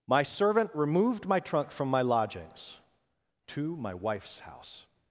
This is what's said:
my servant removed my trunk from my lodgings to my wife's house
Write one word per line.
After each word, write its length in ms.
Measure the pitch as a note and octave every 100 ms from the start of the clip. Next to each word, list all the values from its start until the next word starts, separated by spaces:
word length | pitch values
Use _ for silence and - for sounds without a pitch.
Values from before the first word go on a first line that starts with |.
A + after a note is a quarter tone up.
| -
my 160 | C3
servant 480 | C#3 - G3+ G#3+ A3
removed 540 | D3+ D3 E3+ A#3 A3 F3+
my 120 | F#3+
trunk 320 | - D#3 C#3
from 180 | - C#3
my 120 | C3
lodgings 800 | B2 A#2 G#2+ - D#2 - - - _ _ _ _ _ _ -
to 280 | C#3+ D3+
my 180 | E3+ A2
wife's 460 | F#2 G#2 G#2 - -
house 460 | - - - - - _ _